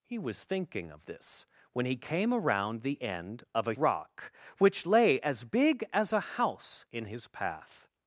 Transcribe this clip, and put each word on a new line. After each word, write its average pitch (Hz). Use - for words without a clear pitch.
He 240
was 123
thinking 110
of 76
this -
when 123
he 127
came 202
around 113
the 139
end 98
of 113
a 113
rock 120
which 196
lay 202
as 123
big 247
as 208
a 208
house -
in 117
his 110
path. -